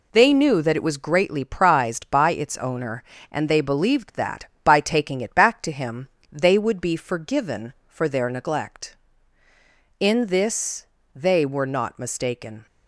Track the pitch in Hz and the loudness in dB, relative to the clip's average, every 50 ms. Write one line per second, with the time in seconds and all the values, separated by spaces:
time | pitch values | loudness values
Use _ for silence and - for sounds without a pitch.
0 | _ _ - 220 247 285 285 269 285 294 226 165 147 160 156 156 - 160 147 139 | _ _ 4 6 6 6 6 4 4 4 4 2 2 2 0 0 -2 -4 -4 -4
1 | - 151 160 185 190 - - 147 131 _ - - 190 180 160 139 123 117 117 - | -4 0 0 0 0 0 -4 -8 -6 _ 0 2 4 4 6 4 2 0 -4 -8
2 | - _ - 139 147 170 165 - 147 - - - - 127 127 123 123 113 110 120 | -8 _ 2 2 2 2 0 -2 -6 -8 -8 -8 -6 -8 -6 -6 -8 -8 -10 -10
3 | _ _ - - - _ - 143 156 147 156 156 143 135 139 139 170 233 285 277 | _ _ -20 -20 -20 _ -6 -4 0 2 2 2 2 0 0 0 0 0 0 -2
4 | 214 - _ - 110 101 - - - _ _ _ _ 160 151 151 147 - 170 156 | -4 -8 _ -6 -6 -6 -6 -12 -16 _ _ _ _ 6 6 6 4 2 0 0
5 | 147 - 139 127 117 101 _ 180 190 233 220 _ - 165 143 135 135 120 113 123 | 0 0 -6 -8 -8 -2 _ 4 4 4 4 _ -10 -10 -8 -6 -8 -8 -8 -10
6 | 135 _ _ _ _ _ - 151 147 175 190 214 202 226 233 180 - 175 165 160 | -14 _ _ _ _ _ -6 2 4 4 4 4 2 0 -2 -2 -2 -4 -4 -4
7 | - - 190 170 156 - 262 294 240 160 120 98 110 120 - _ _ _ _ - | -4 -8 -8 -8 -6 -4 -4 -4 -4 -4 -8 -8 -8 -12 -14 _ _ _ _ -4
8 | 160 151 135 135 123 123 123 127 - 165 156 139 104 - _ - - - - _ | -4 -2 0 -2 -2 -2 -4 -6 -6 -4 -4 -4 -6 -8 _ -18 -18 -18 -20 _
9 | _ _ _ _ _ _ _ _ _ _ _ _ _ _ _ _ _ _ _ _ | _ _ _ _ _ _ _ _ _ _ _ _ _ _ _ _ _ _ _ _
10 | 196 202 220 240 247 196 180 185 196 226 - - - - - - _ _ _ _ | 0 0 2 0 0 0 0 0 0 0 -2 -4 -6 -8 -10 -12 _ _ _ _
11 | _ _ _ 131 139 185 185 175 147 135 139 143 135 135 135 135 117 - - - | _ _ _ -4 0 2 2 2 2 0 -2 -4 -4 -2 -2 -4 -4 -4 -6 -10
12 | 123 120 - - 135 123 123 _ - 113 110 110 110 _ _ _ _ | -10 -10 -6 -4 -4 -4 -4 _ -10 -16 -16 -16 -20 _ _ _ _